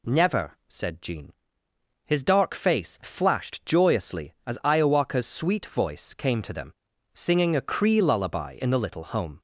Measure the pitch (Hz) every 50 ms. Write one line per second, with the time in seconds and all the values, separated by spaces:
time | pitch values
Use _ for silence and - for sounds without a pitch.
0 | - 117 127 156 175 180 - 104 80 69 _ _ _ _ - - - 90 82 80
1 | - - 85 78 71 73 - _ _ _ _ _ _ _ _ _ _ _ _ _
2 | _ _ 151 143 131 - 190 202 190 - - - - 185 160 107 85 - - -
3 | - - - - 185 190 147 95 - - - - _ - 151 170 185 180 139 101
4 | - - - 85 76 73 _ _ _ 120 117 - - 143 151 160 156 143 143 147
5 | 139 - - 127 120 - - - 160 170 208 208 - - - - 98 78 73 -
6 | - - - - - 135 120 113 101 - 87 78 69 69 _ _ _ _ _ _
7 | _ _ _ - - - 175 175 175 170 165 139 - - - - 202 220 220 214
8 | 190 151 117 101 95 85 90 85 73 69 67 - 135 123 131 127 110 90 - 85
9 | 80 - - 113 90 80 73 -